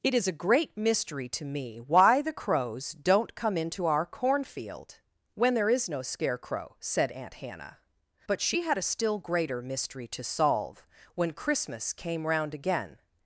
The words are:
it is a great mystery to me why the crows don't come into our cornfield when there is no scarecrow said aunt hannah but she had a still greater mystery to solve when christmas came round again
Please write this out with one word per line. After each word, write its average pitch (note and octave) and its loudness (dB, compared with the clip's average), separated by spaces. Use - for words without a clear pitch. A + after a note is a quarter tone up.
it C4 2
is G#3+ 4
a F#3+ 2
great G3+ 2
mystery G#3+ -2
to - -8
me C3 -6
why F#3 6
the D4+ -2
crows C3 -2
don't F#3+ 2
come G#3+ 0
into E3+ -2
our D#3 2
cornfield C3+ -4
when B3 4
there A3 2
is B3 2
no C#3+ -4
scarecrow B2 -4
said - 0
aunt B2+ -12
hannah F2 -12
but G3 -2
she E4+ 0
had D4+ 0
a - -4
still G#3+ -2
greater E3 -2
mystery B2+ -6
to - -8
solve A#2 0
when E3+ 0
christmas - -4
came E3 -4
round D#3 0
again C#3 -2